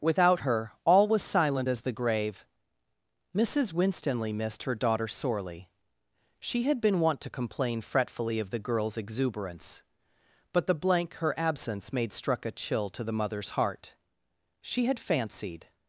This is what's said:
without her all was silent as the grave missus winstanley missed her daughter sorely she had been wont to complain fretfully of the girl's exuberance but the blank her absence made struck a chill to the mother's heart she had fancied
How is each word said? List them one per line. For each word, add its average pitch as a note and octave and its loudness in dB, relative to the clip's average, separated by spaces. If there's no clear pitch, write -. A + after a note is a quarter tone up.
without F3 6
her A2+ 0
all G3 8
was G#3+ 2
silent C#3 2
as B2 0
the C3 -2
grave A2 0
missus G#3+ 0
winstanley C#3+ 0
missed A2 -4
her B2+ 0
daughter A2+ 2
sorely F#2 -4
she A#3+ -2
had C4+ 2
been G3 4
wont D#3+ 2
to - -10
complain A#2+ -2
fretfully A#2 0
of G2 -4
the A#2 -4
girl's A2 -2
exuberance G#2+ -4
but F3 2
the F#3 0
blank F3 0
her D#3+ -2
absence D3 -4
made A#2+ -2
struck - -2
a A2+ -2
chill G#2+ -2
to A2+ -8
the A2 -2
mother's G#2+ -2
heart - -2
she - -2
had B3+ 0
fancied G#2+ -4